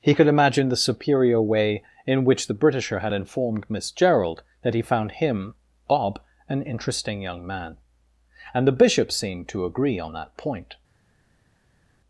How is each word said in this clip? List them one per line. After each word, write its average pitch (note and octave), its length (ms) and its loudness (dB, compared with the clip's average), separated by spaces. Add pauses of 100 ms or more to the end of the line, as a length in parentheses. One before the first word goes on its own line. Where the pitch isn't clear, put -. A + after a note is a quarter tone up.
He C#3+ 140 4
could D#3+ 100 6
imagine C#3+ 440 4
the B2 80 0
superior B2+ 600 2
way G#2+ 440 0 (240)
in C3 180 2
which B2+ 220 2
the A2 80 -4
Britisher B2+ 440 0
had G#2 140 -4
informed G#2 560 -4
Miss G#2 240 -6
Gerald A2+ 500 2 (200)
that A#2 120 0
he A2+ 80 0
found A2 300 -2
him A2 440 -4 (320)
(Bob) B2 340 0 (260)
an C#3 140 -4
"interesting A2+ 600 -6
young F2 240 -10
man." F2 300 -10 (800)
and B2+ 120 2
the C3+ 140 2
bishop A3+ 320 4
seemed F2+ 380 -6
to F#2 160 -4
agree A#2 340 -2
on D#2+ 140 -10
that D#2 240 -14
point. A#2+ 400 -10 (1300)